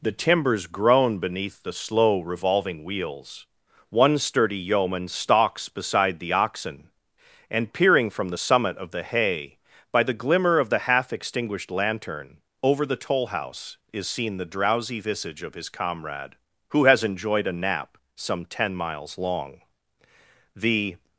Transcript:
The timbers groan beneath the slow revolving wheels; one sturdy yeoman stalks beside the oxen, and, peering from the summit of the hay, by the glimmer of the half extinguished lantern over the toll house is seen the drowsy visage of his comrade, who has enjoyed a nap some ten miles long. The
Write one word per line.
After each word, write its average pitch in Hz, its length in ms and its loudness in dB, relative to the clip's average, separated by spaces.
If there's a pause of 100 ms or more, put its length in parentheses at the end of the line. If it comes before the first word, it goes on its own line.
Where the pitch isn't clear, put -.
The 110 80 0
timbers 131 540 2
groan 110 540 4
beneath 92 420 -6
the 90 120 -8
slow 110 480 2
revolving 90 640 -2
wheels; 80 640 -8 (460)
one 139 260 6
sturdy 110 400 0
yeoman 92 500 0
stalks - 640 2
beside 95 480 0
the 85 160 -4
oxen, 87 560 -2 (640)
and, 113 200 -2
peering 165 380 4
from 95 200 -6
the 87 80 -6
summit 107 420 0
of 90 140 -12
the 87 120 -6
hay, 90 540 -2 (340)
by 117 120 2
the 120 100 0
glimmer 165 440 2
of 127 120 2
the 107 180 0
half 127 260 2
extinguished 104 600 -6
lantern 90 680 -4 (240)
over 139 240 2
the 131 80 -2
toll 127 400 -4
house 67 420 -8 (160)
is 95 160 -6
seen 110 280 -4
the 92 100 -6
drowsy 107 540 -2
visage 95 460 -6
of 80 120 -12
his 82 140 -12
comrade, 78 680 -8 (360)
who 147 120 2
has 127 220 8
enjoyed 101 420 0
a 92 60 -2
nap 87 440 -4 (200)
some 87 280 -6
ten 101 300 -4
miles 80 420 -8
long. 85 440 -4 (960)
The 104 400 0 (220)